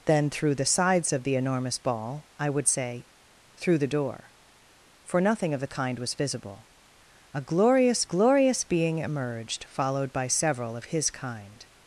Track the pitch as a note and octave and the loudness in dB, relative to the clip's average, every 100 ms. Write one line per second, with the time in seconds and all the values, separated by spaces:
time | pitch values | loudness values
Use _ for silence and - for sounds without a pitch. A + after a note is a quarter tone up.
0 | - D3+ D3 - D3+ C3+ C3+ - F3+ F#3 | 4 4 2 0 0 2 2 2 4 4
1 | D#3+ C#3+ C3 C3 C3 B2+ B2+ - C3+ A2+ | 2 -2 0 0 0 -2 -4 -2 -2 -2
2 | A2 D3 - - D3 C#3+ B2+ - B2 A#2+ | -4 -10 -14 -4 -2 0 0 -2 -4 -8
3 | - _ _ _ _ - - D#3+ C#3 D3 | -14 _ _ _ _ -6 2 2 4 0
4 | C3+ - - _ _ _ _ _ _ _ | -2 -6 -18 _ _ _ _ _ _ _
5 | - F3+ G3 A3+ F3 C#3 C3+ - B2+ A#2+ | -2 2 2 2 -2 -2 -4 -4 -4 -4
6 | B2 - C#3+ A#2+ G2+ G2 - - _ _ | -6 -4 -4 -4 -10 -16 -20 -20 _ _
7 | - - - D3 C3 E3 A3+ C4 B3 A#3 | -20 -20 -10 -10 -2 2 4 6 4 2
8 | - F3 A#3 C#4 C4 A#3+ - E3+ E3 D#3+ | -2 2 4 6 4 2 0 0 2 -2
9 | C#3 D3 B2 A#2 A2+ - - - C3+ C#3 | -4 -4 -4 -8 -8 -10 -8 -4 -2 -2
10 | C3+ C3+ B2+ - D#3+ B2 A#2 A#2 - D#3+ | -2 -4 -2 0 0 -2 -4 -8 -4 -2
11 | C#3+ - B2+ A2+ G2+ G#2+ - _ | -2 -4 -10 -10 -14 -20 -20 _